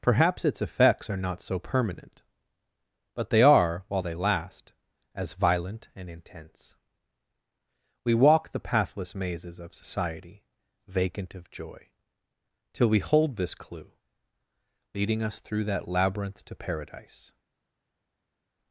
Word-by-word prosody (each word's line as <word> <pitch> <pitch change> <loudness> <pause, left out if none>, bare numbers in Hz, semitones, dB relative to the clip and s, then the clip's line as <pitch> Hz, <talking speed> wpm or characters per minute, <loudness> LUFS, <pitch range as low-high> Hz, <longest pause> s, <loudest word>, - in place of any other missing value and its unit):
Perhaps - - +3
its - - 0
effects - - +3
are 100 - -3
not 90 -1 -4
so 95 - -4
permanent; 115 -1 -4 0.9
but 115 -2 -5
they 115 -2 +6
are, 90 - +6
while 100 -2 -1
they 85 -2 -5
last, 90 -1 -2 0.4
as - - -6
violent 90 +3 -1
and 90 -2 -12
intense. 80 -1 -18 1.3
We 120 - +2
walk 150 +7 +5
the - - -6
pathless 100 -4 -2
mazes 90 -2 -7
of 85 0 -14
society, 85 +4 -6 0.4
vacant 95 0 -3
of 90 -2 -15
joy, - - -13 0.8
till 120 - +3
we 110 -1 +4
hold 155 +3 +2
this 90 -3 -2
clue, - - -15 1.0
leading 110 +2 -1
us 110 -1 -5
through 105 -1 -4
that 100 -5 -3
labyrinth 95 +2 -1
to - - -13
paradise. 75 -2 -10
95 Hz, 125 wpm, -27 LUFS, 90-110 Hz, 1.3 s, they